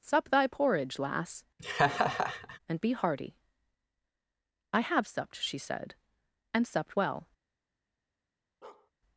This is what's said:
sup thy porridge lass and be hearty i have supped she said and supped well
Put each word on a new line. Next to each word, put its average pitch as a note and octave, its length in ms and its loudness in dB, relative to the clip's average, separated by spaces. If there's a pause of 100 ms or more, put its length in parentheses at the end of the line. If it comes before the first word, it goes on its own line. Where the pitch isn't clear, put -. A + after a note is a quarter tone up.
sup - 280 2
thy C4+ 180 4
porridge F3 500 2
lass C#3 480 -4 (1200)
and E3 120 -2
be A3+ 120 2
hearty F3 460 -2 (1400)
i A3 80 4
have A#3 260 0
supped - 280 -8
she - 220 -6
said - 360 -6 (600)
and A#3 140 2
supped - 300 -2
well E3+ 320 0 (1900)